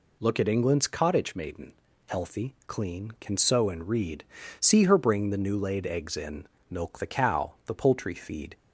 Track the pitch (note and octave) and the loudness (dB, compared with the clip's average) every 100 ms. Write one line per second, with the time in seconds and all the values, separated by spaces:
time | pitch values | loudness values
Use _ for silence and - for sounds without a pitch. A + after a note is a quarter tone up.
0 | _ _ A2+ A2+ G#2 A2+ B2 C#3+ - - | _ _ 0 2 2 4 4 2 0 2
1 | E3 F3 - F#2 D2+ - - _ _ _ | 4 4 0 -8 -8 -10 -16 _ _ _
2 | _ F#2+ E2+ - B2+ _ - - G2 F2 | _ -6 -4 -6 -6 _ -10 -6 -4 -6
3 | G#2+ - - G2+ - B2+ G#2 E2 F2 A#2 | -10 -12 -4 0 2 4 2 -2 -2 -2
4 | F2 D2 - - - - - G#3+ F#3 G3 | -2 -6 -14 -18 -18 -2 4 6 8 6
5 | A2+ G2+ G2+ G2+ G2 G2+ G2 G2 F2+ E2+ | 4 2 0 0 0 0 -2 -2 -2 -6
6 | D2+ - D2+ D2 - _ _ F2+ E2+ - | -6 -8 -8 -10 -14 _ _ -6 -6 -6
7 | - - B2 D2+ - _ - - C3+ C3 | -6 0 0 0 -4 _ -10 0 2 2
8 | G2 - - D#2 C#2+ - _ | -2 -10 -10 -10 -10 -16 _